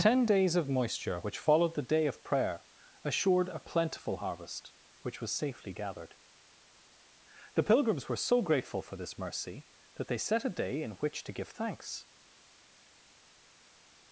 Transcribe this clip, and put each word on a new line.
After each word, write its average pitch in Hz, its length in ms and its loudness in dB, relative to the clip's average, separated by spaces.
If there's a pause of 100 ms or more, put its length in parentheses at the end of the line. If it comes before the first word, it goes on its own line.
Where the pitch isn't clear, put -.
Ten 247 240 6
days 190 300 4
of 160 120 2
moisture 120 560 0
which - 180 -4
followed 160 340 4
the 135 160 -4
day 156 160 4
of - 160 -4
prayer 104 380 0 (420)
assured 180 460 2
a 151 100 -8
plentiful 156 600 -2
harvest, 87 560 -8 (260)
which - 200 -8
was - 120 -6
safely 131 420 -6
gathered. 92 440 -8 (1400)
The 156 80 4
Pilgrims 220 440 4
were 120 160 -2
so 247 200 4
grateful 135 400 0
for - 140 -10
this 90 200 -8
mercy 92 520 -8 (280)
that 127 100 -4
they 120 120 -2
set 226 260 -2
a 240 60 0
day 113 320 -2
in 107 180 -6
which - 220 -2
to - 100 -10
give - 160 -6
thanks. - 600 -8 (2000)